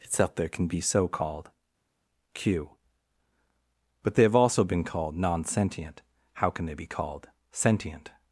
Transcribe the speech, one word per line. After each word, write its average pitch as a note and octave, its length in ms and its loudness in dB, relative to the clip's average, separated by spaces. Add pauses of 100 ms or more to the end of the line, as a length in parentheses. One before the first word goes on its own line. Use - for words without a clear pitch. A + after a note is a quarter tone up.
Itself - 340 0
there E2 140 -2
can - 180 -2
be E2 140 -2
so F#2+ 260 2
called. D2+ 420 -6 (840)
Q. E2+ 380 -2 (1300)
But G#2 140 -2
they B2 80 8
have A2 120 6
also B2 280 6
been F2+ 200 0
called D#2+ 320 -4
non E2+ 300 0
sentient: F2+ 560 -4 (320)
how - 160 0
can F2 160 -6
they D#2 80 -8
be E2 140 -12
called D2 420 -8 (220)
sentient? G2+ 600 -2 (200)